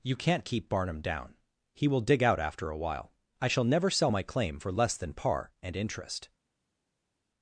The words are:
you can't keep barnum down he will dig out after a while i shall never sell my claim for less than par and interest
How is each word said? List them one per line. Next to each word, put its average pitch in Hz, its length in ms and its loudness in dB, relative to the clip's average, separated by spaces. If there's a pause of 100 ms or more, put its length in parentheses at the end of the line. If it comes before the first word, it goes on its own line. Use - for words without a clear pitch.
you 127 120 -2
can't 165 300 0
keep - 240 -4
barnum 90 300 0
down 76 360 -6 (400)
he 147 120 0
will 135 140 4
dig 123 220 4
out 107 160 4
after 78 320 -4
a 78 60 -6
while 78 360 -4 (280)
i 123 80 0
shall 123 160 2
never 170 260 4
sell 139 220 2
my 101 100 2
claim 85 380 -2
for 90 160 -6
less 110 240 0
than 78 160 -8
par 82 400 -2 (100)
and 90 140 -8
interest - 540 -8 (1120)